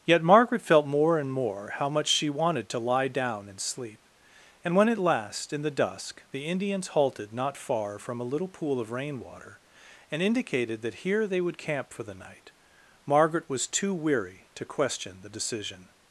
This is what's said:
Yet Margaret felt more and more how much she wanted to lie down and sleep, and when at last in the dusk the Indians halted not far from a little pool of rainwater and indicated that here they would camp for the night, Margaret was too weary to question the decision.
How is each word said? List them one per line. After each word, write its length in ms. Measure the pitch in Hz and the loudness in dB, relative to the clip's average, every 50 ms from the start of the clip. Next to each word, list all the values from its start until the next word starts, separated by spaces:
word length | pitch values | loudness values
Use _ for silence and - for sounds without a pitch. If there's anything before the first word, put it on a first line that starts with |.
| _ | _
Yet 200 | - 170 170 160 | 6 4 6 8
Margaret 380 | 165 196 226 247 233 247 208 | 10 10 10 10 6 0 -4
felt 260 | - - 170 151 139 | 4 6 6 6 6
more 320 | 139 143 147 151 165 170 156 | 4 2 4 4 4 4 2
and 120 | 139 135 | 0 -2
more 420 | 131 139 131 107 95 98 104 104 - | -2 0 0 -2 -2 -4 -8 -10 -4
how 120 | - 147 139 | -4 -2 0
much 180 | 151 151 147 | 0 0 2
she 220 | - - - 160 147 | 2 0 2 2 -2
wanted 400 | 143 139 160 170 165 127 107 - | 0 2 0 2 2 0 -4 -4
to 100 | - 123 | -6 -4
lie 280 | 113 120 123 131 131 | 0 0 2 2 0
down 400 | 135 131 - 131 123 113 104 101 | 0 -2 -2 -2 -2 -4 -6 -10
and 120 | 101 98 98 | -14 -10 -8
sleep, 400 | - - - - 123 110 110 - _ _ _ _ _ - - - - - - _ - | -6 -6 -6 -6 -8 -10 -12 -18 _ _ _ _ _ -20 -20 -20 -20 -20 -20 _ -2
and 120 | 175 170 | 2 4
when 140 | 190 214 233 | 6 6 6
at 80 | 233 | 4
last 560 | 202 185 170 151 117 107 101 - - - - 151 | 2 2 2 2 2 0 -6 -10 -10 -8 -6 -6
in 80 | 147 | -4
the 100 | 147 151 | -4 -2
dusk 520 | 139 143 123 95 95 98 - - - - - _ | 2 2 0 0 0 -10 -14 -14 -14 -16 -18 _
the 140 | - 135 143 | -10 -8 -4
Indians 420 | 160 180 190 202 202 196 190 185 | -4 -4 -2 -2 -2 -4 -4 -6
halted 460 | - - 160 143 131 - - 104 104 110 | -2 2 2 2 2 0 -4 -12 -8 -6
not 240 | 123 131 139 135 | -4 -4 -4 -4
far 420 | - - - 131 110 104 101 104 104 | -8 -4 -4 -2 -2 -2 -4 -8 -8
from 200 | - - 123 120 | -8 -8 -6 -6
a 100 | 123 123 | -4 -4
little 180 | 131 156 185 | -2 -4 -4
pool 320 | 185 - - 175 147 139 123 | -6 -6 -6 -2 -2 -2 -2
of 120 | 113 107 | -2 -4
rainwater 680 | 120 127 139 151 143 120 92 82 90 - - - - - _ _ _ - - - - - - _ | -6 -6 -6 -6 -8 -8 -10 -14 -16 -16 -18 -18 -20 -20 _ _ _ -20 -20 -20 -20 -20 -10 _
and 120 | 156 151 | -4 0
indicated 600 | 180 208 233 254 226 - - 127 120 110 113 110 | 0 2 2 0 0 0 0 0 0 0 -4 -4
that 240 | 113 117 - - - | -6 -8 -8 -4 -2
here 220 | 185 196 220 220 | -2 0 0 0
they 140 | 196 190 180 | -2 -2 -2
would 160 | 180 175 156 | -2 -2 -4
camp 360 | - - - 151 135 120 _ - | -6 -6 -4 -4 -4 -6 _ -12
for 100 | - 113 | -12 -12
the 120 | 104 95 | -12 -12
night, 360 | 92 92 98 98 - _ - _ _ _ _ _ _ - - _ _ _ | -16 -16 -18 -20 -20 _ -20 _ _ _ _ _ _ -20 -20 _ _ _
Margaret 440 | - 143 147 160 160 160 165 - - | 4 6 6 6 6 2 -4 -4 -4
was 180 | 139 120 - | -4 -4 -4
too 260 | - - - 202 196 196 | -2 -2 -2 -2 0 -4
weary 560 | 165 151 156 143 120 98 90 95 92 - _ _ | -2 0 0 0 0 0 -6 -12 -18 -20 _ _
to 100 | - - | -14 -12
question 560 | - - - 143 117 - - - 101 92 92 | -8 0 0 0 0 0 -6 -8 -12 -14 -16
the 80 | 95 104 | -16 -12
decision. 640 | 101 110 - - 123 107 101 101 98 90 90 92 _ _ _ _ | -8 -6 -6 -4 -4 -6 -6 -8 -12 -12 -20 -20 _ _ _ _